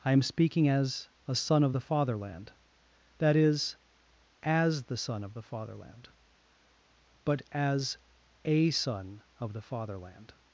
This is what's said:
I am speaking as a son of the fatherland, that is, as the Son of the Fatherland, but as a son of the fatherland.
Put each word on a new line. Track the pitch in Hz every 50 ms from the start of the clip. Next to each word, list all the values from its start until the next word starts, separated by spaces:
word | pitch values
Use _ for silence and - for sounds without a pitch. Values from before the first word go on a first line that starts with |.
| -
I | 135
am | 135 135
speaking | 131 - - - 165 160 - 175 151
as | 143 139 139 135 131 - - - _ _ _ _
a | - 127
son | - - - 160 147 147
of | 135
the | 123 120
fatherland, | - - 160 147 143 127 113 104 101 101 87 85 104 - - _ _ _ _ _ _ _ _ _ _ _ _ _
that | 160 151 151
is, | 156 156 156 151 147 - - - _ _ _ _ _ _ _ _ _ _ _ _ _
as | - 156 160 165 165 165 160 143 120
the | - 127
Son | 113 - - 117 104
of | 101 98 110
the | 117
Fatherland, | 110 - 123 110 110 107 104 104 95 - 110 117 123 - _ _ _ _ _ _ _ _ _ _ _ _ _ _ _ _ _ _ _ _ _ _ _
but | 151 147 143 - _
as | - 147 143 139 139 135 131 127 - - _ _ _ _ _ _ _ _ _
a | 156 151 156 160 165
son | 143 - - 131 113 98 95 95 101 107 - _ _ _
of | 120 107
the | 104 110
fatherland. | 104 - 131 117 110 107 98 95 90 90 92 - 110 - - _ _ _